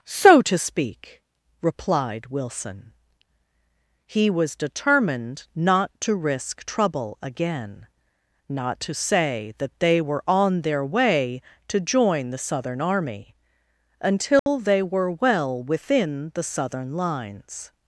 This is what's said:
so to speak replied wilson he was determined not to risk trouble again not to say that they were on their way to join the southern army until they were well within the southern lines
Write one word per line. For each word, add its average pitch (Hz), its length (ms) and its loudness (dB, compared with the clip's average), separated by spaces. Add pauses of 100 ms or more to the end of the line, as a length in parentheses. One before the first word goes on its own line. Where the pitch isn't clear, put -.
so 349 380 8
to - 140 0
speak - 640 -6 (400)
replied 139 640 -2
wilson 117 680 -8 (1120)
he 214 220 2
was 170 260 0
determined 147 1000 -2
not 185 360 2 (100)
to 214 140 0
risk 151 500 -4
trouble 147 560 -4
again 123 680 -8 (640)
not 131 320 -4
to - 140 -8
say 131 640 -2
that - 220 -6
they 170 200 4
were 147 280 -2
on 185 360 2
their 147 220 0
way 143 560 0 (260)
to 202 120 0
join 175 500 2
the 127 80 -6
southern 131 440 -4
army 156 540 -4 (680)
until 277 580 2
they 202 220 2
were 185 300 0
well 160 500 0
within 156 720 -2
the 170 100 -4
southern 131 500 -6
lines 135 800 -8 (160)